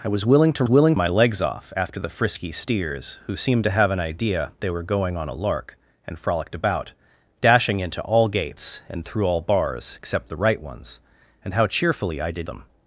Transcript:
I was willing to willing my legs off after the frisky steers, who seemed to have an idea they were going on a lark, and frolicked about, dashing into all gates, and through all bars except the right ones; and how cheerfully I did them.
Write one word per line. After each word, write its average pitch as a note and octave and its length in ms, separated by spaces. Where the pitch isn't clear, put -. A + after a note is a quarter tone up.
I A2+ 40
was G#2 180
willing D3 280
to C#3 160
willing D3 260
my F2+ 140
legs G2+ 340
off C#2 360
after F#2 200
the F2+ 120
frisky F2+ 420
steers, D#2+ 680
who F#2+ 100
seemed A#2+ 260
to G#2 80
have G2+ 200
an F#2 100
idea E2 580
they G2 100
were E2+ 140
going F#2 320
on D#2+ 140
a B1+ 40
lark, D#2+ 440
and E2 140
frolicked E2 340
about, F2 380
dashing A#2 400
into F2+ 220
all A2+ 260
gates, F#2+ 600
and E2+ 160
through G#2+ 200
all F2 140
bars E2 560
except - 320
the - 80
right G#2+ 260
ones; C2+ 380
and G2 80
how A2+ 120
cheerfully G#2 540
I E2 120
did D#2+ 180
them. A#1+ 180